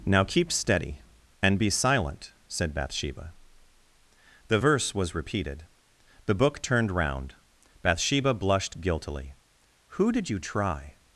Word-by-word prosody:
"Now 95 -1 +6
keep 170 - +1
steady, 75 +1 +1 0.4
and 95 0 +5
be 110 - +3
silent," 120 - +1
said 85 -4 -3
Bathsheba. 85 +3 -6 1.1
The 110 -2 +4
verse 145 0 +3
was 95 -5 -3
repeated; 75 +4 -5 0.6
the 105 - +2
book 145 +8 +2
turned 115 -5 +2
round; 70 -7 -3 0.5
Bathsheba 130 +11 +3
blushed 95 -3 0
guiltily. 70 -6 -5 0.6
"Who 205 +6 +2
did 240 -7 -2
you 105 - -2
try?" 80 -11 -4
95 Hz, 125 wpm, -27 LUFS, 80-120 Hz, 1.1 s, Now